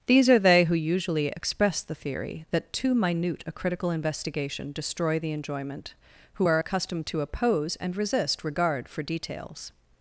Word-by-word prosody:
These 260 +1 +7
are 250 -2 +9
they 175 -3 +8
who 170 - +1
usually 165 -1 0
express 170 +4 0
the 155 - -9
theory 145 +2 -7
that 165 - -2
too 260 -1 +1
minute 175 -6 0
a 160 - -7
critical 180 +1 -3
investigation 155 -3 -4
destroy 160 +2 -1
the 160 -1 -4
enjoyment, 140 -2 -7 0.4
who 190 - +1
are 160 -2 +4
accustomed 165 -1 -2
to 155 - -3
oppose 160 - 0
and 180 +1 -5
resist 210 -2 0
regard 155 -4 -1
for 155 - -6
details. 165 +2 -8
165 Hz, 160 wpm, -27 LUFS, 155-180 Hz, 0.4 s, are